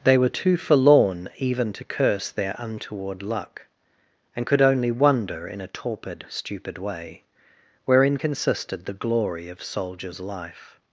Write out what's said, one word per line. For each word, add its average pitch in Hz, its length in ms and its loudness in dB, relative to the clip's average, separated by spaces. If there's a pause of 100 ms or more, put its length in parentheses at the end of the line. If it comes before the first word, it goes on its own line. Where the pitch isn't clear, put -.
They 135 140 6
were 127 120 4
too - 280 0
forlorn 131 800 6
even 123 360 -2
to - 100 -12
curse 110 480 -2
their 98 260 -4
untoward 104 640 -8
luck; 101 460 -8 (680)
and 120 100 -4
could 139 160 2
only 131 300 4
wonder 117 560 2
in 98 140 -8
a 92 60 -8
torpid, 101 600 -8
stupid - 500 -10
way, 87 460 -8 (600)
wherein 135 320 4
consisted 131 720 -2
the 101 80 -4
glory 101 560 -2
of 90 140 -14
soldier's 92 580 -8
life. 92 580 -10 (140)